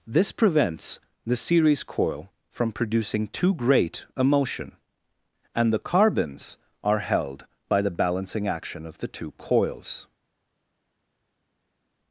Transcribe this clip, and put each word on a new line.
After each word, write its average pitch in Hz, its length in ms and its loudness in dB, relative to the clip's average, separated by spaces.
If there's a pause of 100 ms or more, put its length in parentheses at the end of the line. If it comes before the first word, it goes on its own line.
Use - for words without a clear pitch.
This 147 240 2
prevents 143 680 0 (280)
the 120 80 2
series 156 480 2
coil 82 480 -4 (180)
from - 220 -2
producing 110 560 -2
too - 260 0
great 123 520 2 (120)
a 131 60 2
motion, 139 520 0 (800)
and 117 180 2
the 107 80 0
carbons 110 760 0 (260)
are 104 180 2
held 85 440 -2 (240)
by 101 140 2
the 101 80 0
balancing 95 580 -2
action 82 380 -6
of 80 120 -12
the 120 100 -6
two - 240 -8
coils. 87 760 -2 (2000)